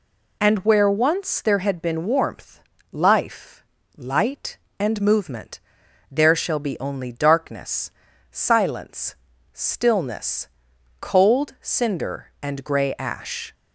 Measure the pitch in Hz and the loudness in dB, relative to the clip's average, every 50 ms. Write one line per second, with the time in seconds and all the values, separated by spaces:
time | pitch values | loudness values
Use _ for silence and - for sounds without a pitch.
0 | _ _ _ _ _ _ _ _ 208 208 220 196 175 220 214 208 202 202 202 202 | _ _ _ _ _ _ _ _ 2 2 2 2 2 4 4 6 4 4 2 2
1 | 240 285 349 392 381 - - - - 214 208 190 180 208 185 165 - 170 165 160 | 2 0 0 -2 -4 -6 -8 -2 0 0 0 2 0 -2 -2 -2 -2 -2 -2 -2
2 | 165 196 254 285 190 120 - - - - - _ _ _ _ _ _ _ - 143 | -2 0 0 0 0 -2 -4 -10 -20 -20 -20 _ _ _ _ _ _ _ -4 2
3 | 165 190 220 190 120 - - - - - - _ _ _ _ _ _ _ _ - | 4 4 4 4 2 -4 -14 -18 -20 -20 -20 _ _ _ _ _ _ _ _ -12
4 | 123 127 135 147 190 254 285 _ - - - _ _ _ _ _ 202 214 226 208 | -8 -2 0 0 0 0 -2 _ -14 -14 -14 _ _ _ _ _ -2 -2 -2 0
5 | 202 202 214 214 190 - 131 113 - - - - _ _ _ _ _ _ _ _ | 2 2 2 2 0 -4 -10 -10 -10 -14 -18 -20 _ _ _ _ _ _ _ _
6 | _ _ 139 147 156 160 165 160 - - 160 151 147 147 131 - 135 143 139 135 | _ _ 0 4 4 4 4 2 0 -2 -4 -2 -2 -4 -6 -4 -6 -6 -6 -6
7 | 127 123 120 - 147 156 160 165 - - 113 98 - - - - - - _ _ | -6 -8 -4 2 6 6 6 6 2 -10 -14 -12 -10 -8 -8 -8 -8 -10 _ _
8 | _ _ _ _ _ _ _ - - - 233 226 202 160 123 104 78 - - - | _ _ _ _ _ _ _ -10 0 2 2 2 2 0 -2 -6 -10 -12 -14 -14
9 | - - - _ _ _ _ _ _ _ _ - - - - - - 240 226 196 | -14 -14 -14 _ _ _ _ _ _ _ _ -10 -8 -8 -6 0 0 2 2 2
10 | 147 123 107 - - - - - - _ _ _ _ _ _ _ _ _ _ _ | -2 -4 -8 -8 -8 -8 -8 -8 -12 _ _ _ _ _ _ _ _ _ _ _
11 | - - - 185 190 208 240 269 294 - - _ _ - - - 240 226 196 165 | -10 2 4 6 6 6 4 2 0 -4 -8 _ _ -8 -4 -2 -2 -2 -2 -2
12 | 120 92 87 - - _ _ _ - 143 143 139 131 - 143 139 139 139 - - | -4 -4 -6 -8 -10 _ _ _ -8 -6 -6 -6 -6 -2 -2 0 0 -2 -4 -6
13 | 135 120 - - - - - - - - _ _ _ _ | -6 -8 -8 -8 -10 -10 -10 -10 -10 -14 _ _ _ _